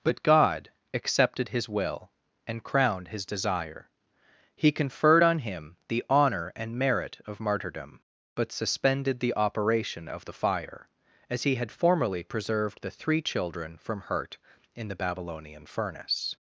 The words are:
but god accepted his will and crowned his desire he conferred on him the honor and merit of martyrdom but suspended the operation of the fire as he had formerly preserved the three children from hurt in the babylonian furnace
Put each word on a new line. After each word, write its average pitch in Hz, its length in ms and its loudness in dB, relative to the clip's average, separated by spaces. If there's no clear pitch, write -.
but - 200 0
god 123 460 4
accepted - 560 0
his 120 200 -4
will 92 400 -2
and 113 160 -6
crowned 107 460 0
his 104 140 -6
desire 90 680 -4
he 151 160 6
conferred 156 520 6
on 170 180 6
him 90 360 -6
the 117 200 0
honor 120 460 2
and 113 240 -6
merit 110 480 0
of 104 140 -8
martyrdom 92 580 -4
but 117 160 -2
suspended 135 680 0
the 120 160 0
operation 107 720 0
of - 180 -10
the - 80 -10
fire 92 540 -4
as 123 140 -4
he 139 140 2
had 117 160 -4
formerly 127 500 2
preserved 107 580 -2
the 95 100 -6
three 156 300 -2
children 85 560 -4
from 104 260 -6
hurt 76 340 -4
in 113 140 -8
the 98 80 -6
babylonian 82 680 -6
furnace - 720 -6